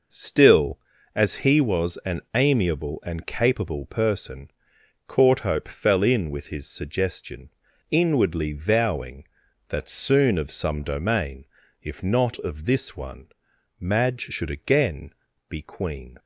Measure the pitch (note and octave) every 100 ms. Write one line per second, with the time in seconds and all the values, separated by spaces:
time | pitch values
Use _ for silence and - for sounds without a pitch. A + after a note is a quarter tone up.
0 | _ - - - C#3 F2+ C#2+ - _ _
1 | _ G#2+ G#2 - C3+ D3+ B2 F2+ F2 -
2 | F#2+ F2 _ A#2+ C#3 C3 F2+ D2 D2 D2+
3 | - E2 - - A#2+ B2+ E2+ D2 C#2 -
4 | A2 G2+ - C2 C#2+ _ _ _ _ _
5 | - - C3 C3 G2+ D#2 - - G#2+ F#2+
6 | G#2+ B2 E2 C#2+ - D2 - - C#2+ -
7 | F#2 - - B1+ C2 _ _ _ _ D#3+
8 | F3 C#3 F#2+ E2+ D#2 D2 D#2 A2+ A2 D2+
9 | B1+ C#2 - _ _ _ _ D#2 - -
10 | - C#3 C3+ F2+ D2 - D#2+ D2+ D2 C#2+
11 | F#2 A2+ C#2+ C2+ - _ _ _ - -
12 | F#2 A#2+ B2 - F#2 D2+ E2+ C3 - -
13 | C2 C2 - _ _ _ _ _ F2+ G#2+
14 | B2+ B2 - - D2+ D2 - C#3+ A#2+ C#2+
15 | D2+ _ _ _ _ D#2+ - - F#2 C#2
16 | B1 -